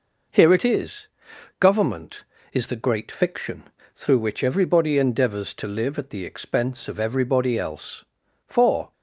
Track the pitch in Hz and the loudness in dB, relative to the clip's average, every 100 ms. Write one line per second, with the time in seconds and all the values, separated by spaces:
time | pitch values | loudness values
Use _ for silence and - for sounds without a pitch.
0 | _ _ _ - 160 180 247 190 85 - | _ _ _ 6 6 6 2 -2 -4 -12
1 | - _ - - - _ 185 208 165 85 | -20 _ -20 -20 -20 _ 2 4 0 -2
2 | 80 - _ _ _ 131 - 113 127 110 | -10 -18 _ _ _ -6 -4 -4 -2 -2
3 | - - 175 - - 82 - _ _ _ | -4 -2 -2 -2 -10 -10 -14 _ _ _
4 | - 127 110 - 131 165 165 170 156 143 | 0 2 2 -2 -2 0 2 2 2 2
5 | 135 120 123 104 98 - 107 104 123 147 | 2 2 0 0 -8 -8 -6 -4 -4 -4
6 | 131 101 87 - - 131 123 127 - 92 | -8 -8 -8 -12 -4 -2 -2 -6 -10 -4
7 | 110 131 127 131 127 117 85 78 - - | -2 -2 0 0 0 -2 -4 -8 -14 -16
8 | _ _ _ _ _ - 240 90 80 _ | _ _ _ _ _ 2 2 2 -6 _